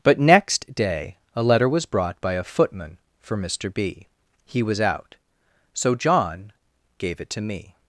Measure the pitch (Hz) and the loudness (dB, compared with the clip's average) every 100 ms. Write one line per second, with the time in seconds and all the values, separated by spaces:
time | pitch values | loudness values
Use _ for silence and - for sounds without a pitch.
0 | - 139 143 190 - - - 131 101 80 | 4 4 8 6 6 -8 -6 -4 -2 -4
1 | 76 - _ - 117 113 127 165 - - | -8 -14 _ -2 2 4 4 0 -2 -2
2 | 90 - 92 90 90 - 165 98 80 87 | -2 -4 -4 -4 -4 0 0 -2 -14 -16
3 | _ _ - 107 98 - 98 101 98 - | _ _ -8 -6 -6 -6 -6 -4 -6 -6
4 | - _ _ _ _ 123 110 104 104 78 | -20 _ _ _ _ -4 -2 0 -2 -2
5 | _ - _ _ _ _ _ - 127 120 | _ -20 _ _ _ _ _ -4 -2 0
6 | 151 180 87 85 104 _ _ _ _ _ | 2 0 0 -8 -16 _ _ _ _ _
7 | 90 85 - - 107 95 85 _ | -6 -6 -8 -8 -6 -8 -14 _